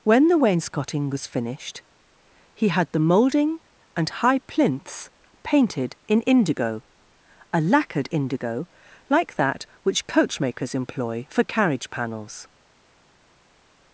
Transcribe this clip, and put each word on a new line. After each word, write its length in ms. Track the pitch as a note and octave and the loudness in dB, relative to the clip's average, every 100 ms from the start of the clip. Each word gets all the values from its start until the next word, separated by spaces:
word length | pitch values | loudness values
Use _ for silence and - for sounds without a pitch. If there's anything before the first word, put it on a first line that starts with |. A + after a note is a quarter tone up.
When 260 | G#3+ A#3 D#4+ | 4 6 6
the 80 | E4+ | 6
wainscoting 720 | A#3+ F3 - - C3+ D3+ C#3+ | 4 2 -2 -6 -4 -4 -4
was 160 | C3+ - | -6 -6
finished, 560 | C3+ A#2 C3 - - _ _ _ _ _ _ _ | -6 -6 -8 -12 -16 _ _ _ _ _ _ _
he 140 | - G#3+ | -2 0
had 220 | F3+ E3+ | 0 0
the 80 | E3 | 0
moulding 600 | D#3 F#3 C4 D4 D4 D#4+ _ _ _ | 4 4 4 2 0 -4 _ _ _
and 140 | - D#3+ | -6 -4
high 300 | - A#3+ C4+ - | 0 0 0 -2
plinths 640 | - B3 C3 - - - _ _ _ | 0 0 0 -8 -18 -18 _ _ _
painted 520 | - D4 A3+ - B2+ - - | 0 2 2 0 -6 -8 -2
in 140 | A3 | 0
indigo, 580 | - C4 F3 - A#2 A2 _ _ _ _ _ _ - | 4 4 4 0 -2 -4 _ _ _ _ _ _ -4
a 80 | E3+ | 0
lacquered 480 | D#3 C#4+ - D3+ B2+ | 2 2 0 -4 -2
indigo 580 | D#3+ C3+ C3 A#2+ A#2 F3 _ - - _ | -4 -2 -4 -4 -6 -8 _ -20 -20 _
like 260 | D4 F4 | 0 0
that 320 | - C3+ - - _ | -2 -2 -2 -14 _
which 240 | G3 F#3+ - | -4 -4 -2
coachmakers 680 | - - - C3+ - C3 | 0 0 -2 -4 -4 -6
employ 540 | C3+ B2+ - A#2 A2+ B2+ | -4 -6 -6 -6 -6 -4
for 140 | - | -2
carriage 480 | A#3+ - F#3+ C3 - | -2 0 0 -2 -6
panels. 560 | - A#2 A2+ G#2+ - - _ _ _ _ _ _ _ _ _ _ _ _ _ _ | -8 -8 -8 -14 -18 -20 _ _ _ _ _ _ _ _ _ _ _ _ _ _